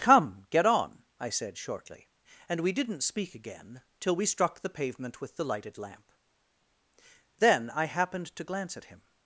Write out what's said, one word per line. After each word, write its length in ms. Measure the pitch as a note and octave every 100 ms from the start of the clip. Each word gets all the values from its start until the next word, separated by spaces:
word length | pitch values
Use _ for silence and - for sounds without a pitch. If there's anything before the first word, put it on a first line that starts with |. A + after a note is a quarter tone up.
"Come, 460 | A3 C4 C#3 G2 -
get 160 | D#3+
on," 380 | G3+ A3 F2+ - _ _
I 100 | B2
said 300 | - G#2+ -
shortly; 480 | - G2+ - D#2 _ _ _ - -
and 120 | E3+
we 100 | F3
didn't 300 | F#3+ B3 D#3+
speak 320 | - - F#3
again 480 | A#2 A2 F#2 G2 B2 _ _
till 160 | F#3+
we 100 | F3
struck 360 | D#3+ - E3+ -
the 80 | C#3
pavement 520 | D3+ C3 - B2+ -
with 140 | C3
the 100 | -
lighted 320 | D3 G#2+ G#2 G2+
lamp. 340 | G2+ - _ _ _ _ _ _ _ _ _ _ - - _ _
Then 320 | A3+ D3+ A#2
I 160 | D3+
happened 500 | D#3 F3 F3+ F#3 E3+
to 80 | -
glance 320 | D#3+ F#3+ F#3
at 100 | -
him. 180 | - F2+ _ _